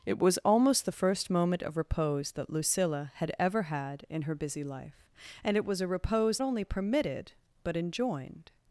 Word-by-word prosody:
It - - -1
was 180 0 +5
almost 240 +6 +6
the 190 - -1
first 185 +1 +1
moment 175 -1 +2
of 150 +2 -6
repose 150 -3 -1
that 145 0 -7
Lucilla 155 -2 +1
had 160 -3 -3
ever 190 +5 +2
had 140 -4 -6
in 160 0 -4
her 160 +2 -3
busy 150 -1 -5
life, 140 +1 -12 0.4
and 210 -1 +1
it 210 - +2
was 200 -2 -1
a 185 - 0
repose 220 +5 +1
only 250 -6 -1
permitted 210 +11 -2 0.3
but 170 -1 -3
enjoined. 170 - -4
175 Hz, 180 wpm, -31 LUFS, 150-200 Hz, 0.4 s, almost